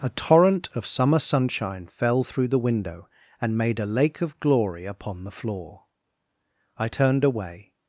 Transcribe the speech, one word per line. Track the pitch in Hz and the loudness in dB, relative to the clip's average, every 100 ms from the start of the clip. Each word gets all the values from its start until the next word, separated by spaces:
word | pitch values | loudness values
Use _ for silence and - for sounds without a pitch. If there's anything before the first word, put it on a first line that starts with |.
A | 131 | -6
torrent | - - 165 185 190 - | -6 4 6 6 2 -4
of | 123 - | -10 -6
summer | - 131 156 | 0 2 2
sunshine | - 139 127 - 98 95 | 2 0 0 -2 -6 -8
fell | 87 _ 120 127 | -12 _ 0 0
through | 123 - 127 | 0 -2 0
the | 131 | 0
window, | 120 113 90 85 85 _ _ _ | 2 0 -2 -10 -18 _ _ _
and | 117 113 | -2 0
made | 117 113 | 0 -2
a | |
lake | 104 113 156 - | -2 0 0 0
of | 165 _ | -8 _
glory | 147 131 101 85 | 2 2 2 -4
upon | 92 98 107 92 | -10 -8 -8 -8
the | 90 | -10
floor. | - 113 98 78 92 _ _ _ _ _ _ _ _ _ - | -8 -6 -6 -10 -18 _ _ _ _ _ _ _ _ _ -6
I | 113 | -6
turned | - 135 135 | 0 2 4
away. | 139 117 90 87 - _ | 2 0 -8 -12 -20 _